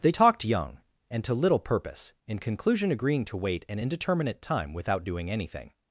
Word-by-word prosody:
They 155 Hz, -, +6 dB
talked 225 Hz, -, +7 dB
young, 100 Hz, -, -1 dB, 0.3 s
and 115 Hz, -2 st, -3 dB
to 125 Hz, -, +1 dB
little 165 Hz, +10 st, +4 dB
purpose, -, -, -2 dB
in 105 Hz, -1 st, -6 dB
conclusion 200 Hz, -, +1 dB
agreeing 135 Hz, -3 st, +1 dB
to 100 Hz, -, -6 dB
wait 95 Hz, -3 st, -2 dB
an 105 Hz, 0 st, -6 dB
indeterminate 160 Hz, +6 st, -1 dB
time 75 Hz, -, -2 dB
without 90 Hz, +2 st, -2 dB
doing 85 Hz, 0 st, -5 dB
anything. 105 Hz, -6 st, -6 dB
115 Hz, 185 wpm, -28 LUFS, 95-160 Hz, 0.3 s, talked